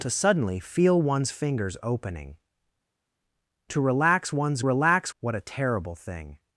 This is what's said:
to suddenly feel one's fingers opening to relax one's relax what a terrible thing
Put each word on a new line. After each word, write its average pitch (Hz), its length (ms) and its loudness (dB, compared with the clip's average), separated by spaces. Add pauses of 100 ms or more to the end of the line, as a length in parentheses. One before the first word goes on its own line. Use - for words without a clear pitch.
to 131 80 -4
suddenly 123 500 2
feel 180 400 4
one's 139 300 2
fingers 113 540 -4
opening 87 540 -6 (1300)
to 147 140 -2
relax 143 500 2
one's 143 300 -2
relax 147 580 2
what 117 160 -4
a 98 60 -4
terrible 107 520 -4
thing 78 460 -12 (160)